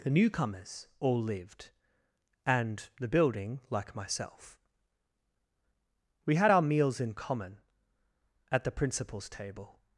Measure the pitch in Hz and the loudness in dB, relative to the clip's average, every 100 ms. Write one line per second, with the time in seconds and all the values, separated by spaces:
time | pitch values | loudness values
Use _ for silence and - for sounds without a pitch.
0 | 135 151 220 190 123 95 95 - - _ | 4 4 4 2 -2 -4 -14 -16 -18 _
1 | 135 120 110 98 90 - - _ _ _ | 2 2 0 -4 -8 -20 -20 _ _ _
2 | _ _ _ _ - 127 117 107 - - | _ _ _ _ 0 0 0 -6 -12 -8
3 | 120 160 151 107 101 135 _ 107 - - | 0 2 2 0 -8 -10 _ -6 -6 -12
4 | 98 - - - - - _ _ _ _ | -8 -8 -8 -14 -20 -20 _ _ _ _
5 | _ _ _ _ _ _ _ _ _ _ | _ _ _ _ _ _ _ _ _ _
6 | _ _ - 156 214 190 151 151 139 120 | _ _ 0 4 6 6 6 4 2 0
7 | 120 107 - 127 92 101 _ _ _ _ | -4 -6 -6 -4 -6 -14 _ _ _ _
8 | _ _ _ _ _ 131 123 - 139 - | _ _ _ _ _ -2 -2 -2 -2 -2
9 | 120 104 - - 101 98 101 _ _ | -8 -10 -12 -12 -12 -12 -16 _ _